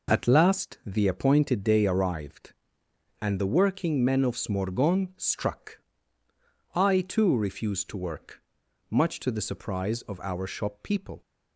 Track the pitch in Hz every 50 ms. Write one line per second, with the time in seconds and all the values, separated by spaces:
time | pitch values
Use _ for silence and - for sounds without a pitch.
0 | _ - 110 - - 123 127 151 170 190 196 - - _ - _ _ 98 95 107
1 | 101 95 92 - - 135 143 151 147 - 131 104 98 110 107 107 104 95 90 95
2 | 95 92 87 78 76 71 - - - - _ _ _ _ _ _ _ _ _ _
3 | _ _ _ _ 104 104 101 92 98 98 113 165 196 196 190 - - 165 156 135
4 | 123 127 135 135 135 127 120 - - - 101 98 95 92 92 107 139 165 185 196
5 | 190 185 _ _ - - - - - - - _ _ - - _ _ _ _ _
6 | _ _ _ _ _ _ _ _ _ _ _ _ _ _ _ 175 190 202 190 185
7 | 180 185 - 220 220 190 139 113 107 98 - - - 104 98 95 - - - 95
8 | 90 87 78 - _ - - - _ _ _ _ _ _ _ _ _ _ 110 123
9 | 160 160 - - - 127 113 107 - - - - - - 95 92 95 101 113 120
10 | - - 101 87 - 95 92 90 95 92 - - 107 104 - _ - - 208 196
11 | 196 - 80 - _ _ _ _ _ _ _